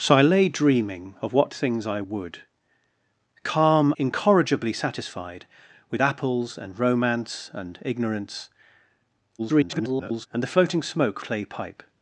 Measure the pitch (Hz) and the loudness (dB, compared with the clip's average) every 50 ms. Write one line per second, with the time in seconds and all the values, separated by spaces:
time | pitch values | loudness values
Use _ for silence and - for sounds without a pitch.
0 | - - 147 135 139 156 185 196 190 170 135 - 147 147 135 120 107 101 95 87 | 6 6 6 6 8 6 6 4 4 2 2 2 4 4 4 4 2 -2 -6 -10
1 | 90 95 98 - - 107 117 135 143 - - - 147 127 117 117 107 110 101 104 | -12 -16 -10 -8 -8 0 2 2 2 2 -2 -4 -2 -2 -2 -2 -4 -4 -4 -4
2 | 101 95 107 104 90 85 - - - _ _ _ _ _ _ _ _ _ _ _ | -6 -6 -6 -8 -8 -8 -12 -16 -20 _ _ _ _ _ _ _ _ _ _ _
3 | _ _ _ _ _ _ _ _ _ - - 156 156 156 156 156 147 143 147 - | _ _ _ _ _ _ _ _ _ -4 0 4 4 6 6 4 4 2 0 0
4 | 139 127 - - - 208 202 180 156 - 147 - 117 113 107 - - 135 - - | -2 -2 -2 0 4 4 6 6 4 2 0 0 0 -4 -4 -2 -4 -4 -4 -6
5 | 110 - - 98 90 87 87 92 - _ _ - - _ - _ _ _ - 113 | -12 -10 -10 -10 -10 -10 -12 -16 -18 _ _ -20 -20 _ -20 _ _ _ -2 0
6 | 131 139 139 - 143 131 123 123 120 117 - - 107 95 92 101 123 123 123 120 | 0 0 0 -2 -2 -2 0 -2 -2 -4 -8 -12 -14 -12 -4 0 2 2 2 2
7 | 123 123 120 120 113 - - - - - - 110 92 87 85 - - 131 117 120 | 2 0 0 -2 -4 -8 -10 -14 -14 -12 -10 -10 -10 -10 -12 -8 -6 -6 -4 -2
8 | 117 110 110 107 101 - - - - _ _ _ _ _ _ _ _ _ _ _ | -2 -2 -2 -4 -6 -8 -12 -16 -16 _ _ _ _ _ _ _ _ _ _ _
9 | _ _ _ _ _ _ _ - 113 110 151 151 139 87 - - 110 117 131 135 | _ _ _ _ _ _ _ -8 -4 2 2 2 2 2 -2 -4 -2 -2 -2 -4
10 | 131 - 117 113 - _ - 123 123 - - 185 180 - - 165 135 - - 165 | -2 -4 -6 -6 -6 _ -4 -4 -4 2 4 2 2 4 0 -4 -4 -2 0 0
11 | 143 110 95 - - - 117 104 101 _ - - 104 87 - - - _ _ _ | 0 0 0 -6 -6 -6 -4 -4 -4 _ -8 -10 -10 -10 -12 -18 -20 _ _ _